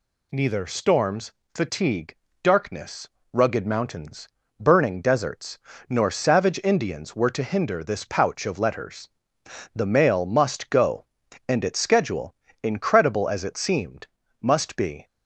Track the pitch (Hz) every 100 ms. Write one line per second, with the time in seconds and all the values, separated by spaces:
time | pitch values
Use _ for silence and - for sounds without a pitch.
0 | _ _ _ 135 135 104 90 - - 160
1 | 101 104 - _ _ - 165 - 175 95
2 | 80 _ _ _ 180 196 - 78 - -
3 | - _ _ 117 127 110 98 110 123 90
4 | - - - _ _ _ 107 180 127 92
5 | 120 131 85 - - - - - - 120
6 | 101 - - 170 190 - 196 196 107 76
7 | 80 107 123 - 127 196 151 87 80 104
8 | - - 202 - - 85 110 - - -
9 | - _ _ _ - - - 107 98 120
10 | 151 95 90 123 139 - - 131 95 57
11 | _ _ _ - - 123 95 - - 226
12 | 151 80 64 _ _ _ 113 104 - 226
13 | 151 104 101 98 95 - - 170 78 65
14 | - _ _ _ 117 147 - - 92 73
15 | - _